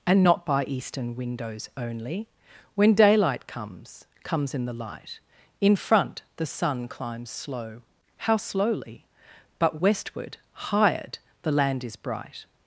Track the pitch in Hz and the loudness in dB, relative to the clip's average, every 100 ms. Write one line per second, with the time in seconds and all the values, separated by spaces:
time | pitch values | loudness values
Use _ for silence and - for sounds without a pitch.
0 | - 190 185 175 - 139 139 131 - - | 4 4 6 4 2 0 0 -6 -6 -8
1 | 120 117 123 120 117 110 - - 120 113 | -6 -6 -6 -6 -8 -10 -12 -8 -6 -6
2 | 117 185 226 _ _ - _ - 208 202 | -6 -6 -8 _ _ -20 _ 4 4 8
3 | 208 214 165 123 - 123 104 90 117 - | 8 6 4 0 -8 -10 -10 -12 -18 -20
4 | - _ - 156 139 135 123 117 110 - | -20 _ -4 -2 0 -2 -4 -6 -10 -12
5 | - - _ _ _ _ 202 208 - 214 | -16 -20 _ _ _ _ 4 4 4 4
6 | 120 - _ - 160 - 160 127 120 - | 4 -8 _ -8 -8 -2 -2 -2 -6 -8
7 | 123 117 120 - - 127 113 110 _ _ | -8 -8 -10 -12 -8 -8 -8 -14 _ _
8 | _ _ - 220 - 190 214 175 - 123 | _ _ 0 0 0 -2 0 -2 -6 -16
9 | _ _ - - _ _ 165 156 185 208 | _ _ -20 -20 _ _ 0 4 2 2
10 | - - - - _ - - 208 202 127 | -4 -10 -10 -14 _ -14 -2 2 4 2
11 | - - _ _ 160 147 139 131 120 - | -8 -16 _ _ 0 2 2 -2 -6 -10
12 | 131 107 110 - - _ | -8 -8 -8 -18 -20 _